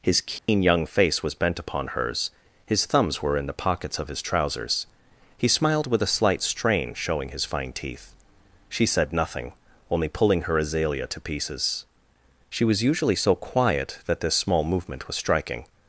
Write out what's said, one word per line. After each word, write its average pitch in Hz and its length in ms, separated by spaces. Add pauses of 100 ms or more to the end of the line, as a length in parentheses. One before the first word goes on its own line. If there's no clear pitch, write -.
His 90 180
keen - 440
young 87 240
face 87 340
was 76 140
bent 87 240
upon 67 300
hers; - 420 (340)
his - 220
thumbs 104 340
were 73 160
in 69 80
the - 160
pockets - 380
of 76 80
his 71 120
trousers; 71 680 (500)
he 123 100
smiled 156 380
with 120 160
a 101 60
slight - 340
strain, 95 540
showing 73 340
his - 160
fine 67 260
teeth. - 400 (560)
She - 200
said 78 260
nothing, 71 400 (380)
only 82 180
pulling 95 340
her 80 160
azalea 76 500
to - 120
pieces. - 640 (640)
She - 160
was 110 180
usually 127 340
so 95 200
quiet 92 720
that - 160
this 82 140
small 85 280
movement 85 420
was - 120
striking. 71 480 (240)